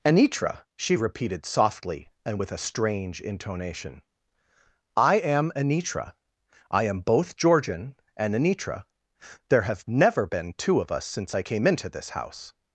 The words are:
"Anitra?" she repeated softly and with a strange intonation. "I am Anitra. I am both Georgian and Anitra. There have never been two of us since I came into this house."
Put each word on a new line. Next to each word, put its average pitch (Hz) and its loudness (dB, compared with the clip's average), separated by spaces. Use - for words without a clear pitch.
"Anitra?" - 4
she - 0
repeated 107 -4
softly 90 0
and 104 -4
with 95 -4
a - -8
strange 101 -4
intonation. 90 -8
"I 139 6
am 156 2
Anitra. 143 -2
I 104 2
am 98 -2
both 120 2
Georgian 135 2
and 104 -2
Anitra. 135 -2
There 123 4
have 101 -4
never 127 4
been 85 -6
two 180 0
of 85 -2
us 69 -4
since - -8
I 98 -2
came 110 -2
into 165 2
this - -10
house." - -10